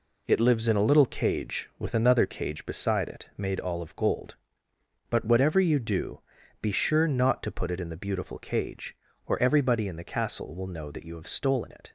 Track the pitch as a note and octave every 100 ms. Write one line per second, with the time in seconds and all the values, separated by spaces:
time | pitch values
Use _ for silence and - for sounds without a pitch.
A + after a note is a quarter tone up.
0 | _ _ - G#2+ A#2+ A#2 A2+ G#2 A2 D3
1 | C3+ - A2 D#2+ C2 - - _ F#2 A2+
2 | A#2+ B2 G2 - D#2 D2+ - - - G#2+
3 | F2 - - - G2 F#2+ F2+ F2 E2 -
4 | G#2+ F2 - - _ _ _ _ _ _
5 | _ A#2 G#2+ A#2 C#3+ F#3 F3+ D3 G#2+ F#2+
6 | A#1 - _ _ - _ - - - D#3
7 | D#3+ B2+ B2+ - G#2+ - E2+ F2+ E2 E2+
8 | G2+ F#2 E2 - - A#2+ C2+ G#1 - -
9 | _ _ - G2+ B2+ D3 C3 A#2 G2+ E2
10 | F2 A#2 A2 - A1 E2+ F#2+ E2+ D2+ D2
11 | E2 E2 - - C3+ C3 - - -